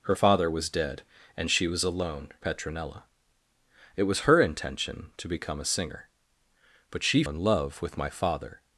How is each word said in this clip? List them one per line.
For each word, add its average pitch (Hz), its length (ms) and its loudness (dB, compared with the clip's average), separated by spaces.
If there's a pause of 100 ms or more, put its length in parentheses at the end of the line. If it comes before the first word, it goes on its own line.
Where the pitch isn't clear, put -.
Her 98 140 2
father 92 360 6
was 80 200 -2
dead 78 320 -4 (340)
and 85 140 -4
she - 180 2
was 87 160 0
alone 87 540 -4
Petronella. 78 680 -6 (920)
It 98 80 2
was 98 180 0
her 165 180 8
intention - 800 -2
to - 100 -10
become 80 320 -4
a 71 60 -6
singer; - 420 -4 (840)
but - 100 -4
she 147 240 4
in 76 160 -4
love 85 380 2
with - 160 -6
my 71 140 -4
father. - 500 -4 (160)